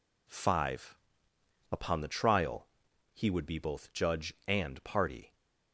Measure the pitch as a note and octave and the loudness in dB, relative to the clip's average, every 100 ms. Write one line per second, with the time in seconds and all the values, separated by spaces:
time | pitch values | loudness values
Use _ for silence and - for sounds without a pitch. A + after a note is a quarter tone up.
0 | _ _ _ - - E2+ C#2+ B1+ - - | _ _ _ -2 2 2 0 -4 -10 -20
1 | _ _ _ _ _ _ _ F#2+ - E2 | _ _ _ _ _ _ _ -6 0 -2
2 | D2 - A#2 G2+ D2 A#1 - _ _ _ | -2 2 4 4 2 -4 -12 _ _ _
3 | _ - A2 F2 D2+ D#2+ D#2 D2 - - | _ -2 0 0 -2 -4 -4 -6 -8 0
4 | F2 E2 D#2 - - G2+ D#2 C2 - G#2 | 0 0 -4 -10 -2 0 0 -8 -2 0
5 | E2+ B1+ - _ _ _ _ | 0 -2 -16 _ _ _ _